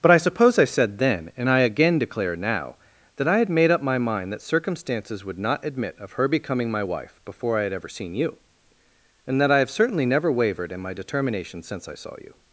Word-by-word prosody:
But 170 - +8
I 175 - +11
suppose 185 +9 +4
I - - +8
said 100 -2 0
then, 100 -11 0
and 125 +1 -1
I 130 0 +5
again 155 +8 +4
declare 95 -8 -3
now, 90 - -4 0.4
that 140 - -2
I 190 +6 +4
had 230 -3 +2
made 165 -1 +5
up 170 -3 +3
my 130 -1 0
mind 105 -5 -3
that - - -9
circumstances 125 - -4
would 95 -2 -10
not 110 +9 -2
admit 130 -6 -6
of 100 -2 -15
her 130 +2 +1
becoming 130 -6 -2
my 105 -1 -2
wife 95 -3 -7
before 115 -2 -3
I - - 0
had 100 -1 -3
ever 95 - -8
seen - - -10
you, - - -2 0.9
and 130 +2 0
that 145 0 +4
I 140 - +7
have 135 - +1
certainly 215 - +1
never 145 +7 +2
wavered 105 -9 -1
in 90 - -9
my 95 0 -8
determination 95 - -5
since 80 - -11
I - - -11
saw - - -14
you. - - -20
125 Hz, 230 wpm, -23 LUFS, 100-150 Hz, 0.9 s, I